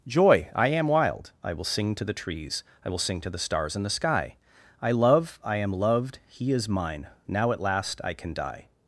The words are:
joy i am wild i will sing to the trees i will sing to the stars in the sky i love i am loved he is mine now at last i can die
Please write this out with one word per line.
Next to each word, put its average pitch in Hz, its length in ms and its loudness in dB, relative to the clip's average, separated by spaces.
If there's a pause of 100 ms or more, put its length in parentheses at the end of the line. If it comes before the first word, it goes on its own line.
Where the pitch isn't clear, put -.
joy 131 480 6
i 117 140 4
am 156 180 0
wild 147 440 0 (120)
i 87 100 -4
will 82 100 -8
sing 104 320 -2
to - 80 -6
the 101 100 -4
trees 80 500 -8 (200)
i - 60 -6
will 90 80 -4
sing 90 240 -4
to 92 80 -6
the 90 80 -8
stars 80 380 -2
in 101 80 -2
the 101 60 -2
sky 101 480 -2 (440)
i 117 100 0
love 127 520 4
i 107 140 -2
am 101 140 0
loved 117 460 0 (100)
he 123 240 -4
is 120 160 0
mine 82 400 -4 (200)
now 107 240 2
at 113 100 -2
last 95 440 -2
i 90 80 -4
can 85 200 -8
die 69 360 -8 (180)